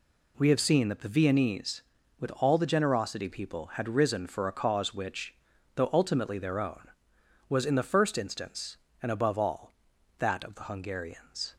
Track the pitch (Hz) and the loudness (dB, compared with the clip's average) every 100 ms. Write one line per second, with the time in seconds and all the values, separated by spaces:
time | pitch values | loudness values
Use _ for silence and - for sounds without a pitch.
0 | _ _ _ - 147 139 - 147 107 101 | _ _ _ 2 4 4 4 4 4 -2
1 | 104 131 151 135 127 98 - - _ _ | -2 4 6 6 2 -2 -8 -10 _ _
2 | _ _ 123 - 135 165 170 160 147 123 | _ _ -10 0 4 4 2 2 2 0
3 | 110 110 98 - 98 82 78 - 113 120 | 0 -4 -6 -8 -8 -8 -8 -8 -2 2
4 | 147 104 90 - 95 - 120 104 98 98 | 2 0 -6 -4 -4 -2 0 0 -2 -6
5 | 95 - - _ _ _ _ - 127 156 | -8 -8 -12 _ _ _ _ -2 2 2
6 | 185 143 104 101 92 95 95 - - _ | 2 0 0 -4 -4 -4 -4 -8 -20 _
7 | _ _ _ _ _ 135 135 135 - 190 | _ _ _ _ _ -2 2 0 2 2
8 | 208 - 98 - - - - - _ _ | 2 -2 -6 -8 -10 -10 -12 -16 _ _
9 | 123 107 113 104 101 - - _ _ _ | -4 0 0 2 -2 -2 -14 _ _ _
10 | _ _ 113 92 - 104 - 101 95 92 | _ _ 0 0 -8 -14 -10 -8 -6 -6
11 | 85 - - - - | -8 -14 -18 -10 -10